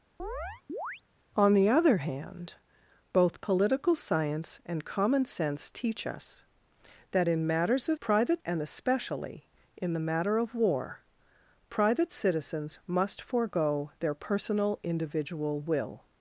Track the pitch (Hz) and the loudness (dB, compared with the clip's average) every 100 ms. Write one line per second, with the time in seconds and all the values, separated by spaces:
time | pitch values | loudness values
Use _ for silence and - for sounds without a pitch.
0 | _ _ 381 523 698 988 - 392 784 - | _ _ -8 -6 -8 -10 -10 -8 -8 -12
1 | _ _ _ - 202 202 196 262 330 190 | _ _ _ 2 4 6 4 4 4 2
2 | 143 135 160 - 175 - _ _ _ _ | 0 -6 -8 -12 -14 -16 _ _ _ _
3 | _ 185 175 - - 185 208 269 - 330 | _ 4 4 0 0 2 2 2 2 0
4 | - 160 151 151 165 - - 165 - - | 0 0 0 -2 -6 -12 -6 -6 -4 0
5 | 208 269 254 - 151 143 - - 233 220 | 2 2 0 -2 -2 -2 -8 -6 -4 -4
6 | - - - - _ _ _ _ - - | -6 -8 -12 -16 _ _ _ _ -20 -20
7 | _ 190 170 165 160 160 175 262 - 311 | _ 2 4 2 2 2 2 2 0 -2
8 | - 208 233 330 - 170 151 - - 254 | 2 2 4 0 -2 -2 -2 -2 0 0
9 | - 143 147 - _ _ _ - 180 165 | -2 -6 -6 -10 _ _ _ -6 -4 -2
10 | 160 160 190 220 233 233 220 135 123 - | 0 0 2 0 0 2 2 2 -2 -12
11 | _ _ _ _ _ _ _ - 208 240 | _ _ _ _ _ _ _ 2 2 2
12 | 339 - 196 160 - 156 151 - - 180 | 0 0 0 0 -2 -6 -6 -10 -2 0
13 | 196 - - 247 233 180 151 147 147 _ | 0 -4 -4 -2 0 2 2 0 -4 _
14 | 156 147 - 202 - 208 208 208 175 165 | -4 -4 -2 -2 0 0 0 -2 -2 -2
15 | 156 156 147 165 151 147 151 151 117 - | -2 -2 -4 -4 -2 -2 0 0 0 -8
16 | _ _ | _ _